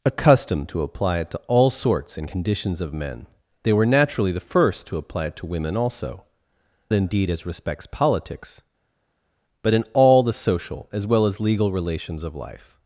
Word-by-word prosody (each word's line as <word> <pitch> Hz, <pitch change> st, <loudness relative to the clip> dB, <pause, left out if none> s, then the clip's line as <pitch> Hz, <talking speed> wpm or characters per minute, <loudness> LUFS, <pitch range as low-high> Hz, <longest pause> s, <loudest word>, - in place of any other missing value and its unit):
Accustomed 70 Hz, -, +4 dB
to -, -, -4 dB
apply 90 Hz, -3 st, -2 dB
it 85 Hz, 0 st, -6 dB
to -, -, -8 dB
all 125 Hz, +2 st, +6 dB
sorts -, -, -2 dB
and 75 Hz, -1 st, -7 dB
conditions 95 Hz, 0 st, -3 dB
of 80 Hz, -4 st, -6 dB
men, 70 Hz, -4 st, -8 dB, 0.4 s
they 110 Hz, -, +3 dB
were 110 Hz, +1 st, +4 dB
naturally 135 Hz, -6 st, +3 dB
the 90 Hz, 0 st, -7 dB
first -, -, +2 dB
to -, -, -6 dB
apply -, -, -5 dB
it -, -, -9 dB
to 85 Hz, -, -9 dB
women 80 Hz, +3 st, -4 dB
also; 120 Hz, +1 st, -4 dB, 0.7 s
indeed 100 Hz, -1 st, +1 dB
as 85 Hz, -1 st, -4 dB
respects 85 Hz, -1 st, -7 dB
politics, -, -, -2 dB, 1.0 s
but 110 Hz, 0 st, +2 dB
in 110 Hz, -, +3 dB
all 130 Hz, -1 st, +8 dB
the 115 Hz, -2 st, 0 dB
social 90 Hz, -4 st, -3 dB
as 105 Hz, -1 st, -4 dB
well 110 Hz, -1 st, +3 dB
as 100 Hz, +1 st, -3 dB
legal 110 Hz, -2 st, +1 dB
relations 85 Hz, -2 st, -5 dB
of 80 Hz, -2 st, -8 dB
life. 65 Hz, -2 st, -14 dB
100 Hz, 175 wpm, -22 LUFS, 85-110 Hz, 1.0 s, all